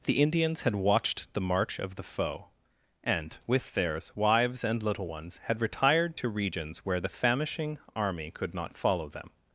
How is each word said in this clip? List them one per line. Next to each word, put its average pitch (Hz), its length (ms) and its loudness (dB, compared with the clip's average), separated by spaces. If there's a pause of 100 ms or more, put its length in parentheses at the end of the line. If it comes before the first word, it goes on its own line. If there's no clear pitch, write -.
The 123 180 2
Indians 160 400 2
had 110 140 2
watched 101 580 2
the 101 80 0
march 92 360 2
of 95 180 -4
the 92 80 -8
foe, 80 440 -4 (560)
and, 82 420 -2
with 127 280 0
theirs 82 420 0
wives 117 480 4
and 113 180 0
little 104 260 -2
ones, 80 400 -8
had 113 160 -2
retired 160 560 2
to - 120 -4
regions 92 500 -2
where 92 220 0
the 90 80 -2
famishing 151 720 -2 (160)
army 90 360 -2
could 87 240 -4
not 87 200 -4
follow 87 340 0
them. 78 220 -12 (240)